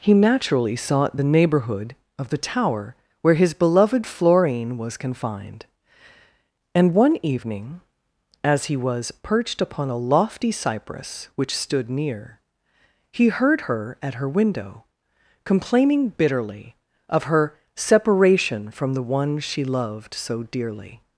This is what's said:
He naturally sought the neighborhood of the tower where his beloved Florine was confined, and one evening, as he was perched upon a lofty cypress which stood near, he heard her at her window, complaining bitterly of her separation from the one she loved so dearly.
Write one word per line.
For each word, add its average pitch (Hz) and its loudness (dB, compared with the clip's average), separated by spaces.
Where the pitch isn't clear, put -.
He 208 6
naturally 196 2
sought 139 0
the 143 0
neighborhood 127 0
of 139 -8
the 151 -2
tower 123 -4
where 165 4
his 170 4
beloved 202 2
Florine 139 2
was 117 -8
confined, 107 -8
and 175 4
one 277 4
evening, 120 -6
as 143 2
he 147 -4
was 120 -4
perched - -4
upon 143 -4
a 120 -4
lofty 165 0
cypress - -8
which 135 -4
stood 123 -4
near, 127 -6
he 240 2
heard 277 2
her 110 -6
at 131 -8
her 139 -4
window, 139 -2
complaining 254 2
bitterly 117 -4
of 127 -2
her 151 0
separation 190 2
from 135 -4
the 131 -2
one 143 -2
she 143 -6
loved 117 -6
so 117 -8
dearly. 113 -8